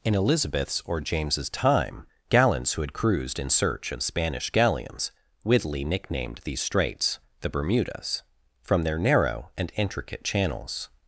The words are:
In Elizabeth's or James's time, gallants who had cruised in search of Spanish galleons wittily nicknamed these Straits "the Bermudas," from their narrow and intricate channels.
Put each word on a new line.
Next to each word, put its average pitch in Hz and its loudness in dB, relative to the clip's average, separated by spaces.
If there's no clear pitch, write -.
In 110 2
Elizabeth's 95 0
or 85 -2
James's 76 -2
time, 120 0
gallants 110 4
who 78 -2
had 71 -4
cruised 67 0
in 69 -4
search 69 0
of 62 -6
Spanish 80 -2
galleons 101 0
wittily 85 2
nicknamed 69 -4
these 67 -4
Straits - 0
"the 80 -4
Bermudas," 80 -2
from 85 2
their 80 0
narrow 82 2
and 90 -4
intricate - -4
channels. 73 -2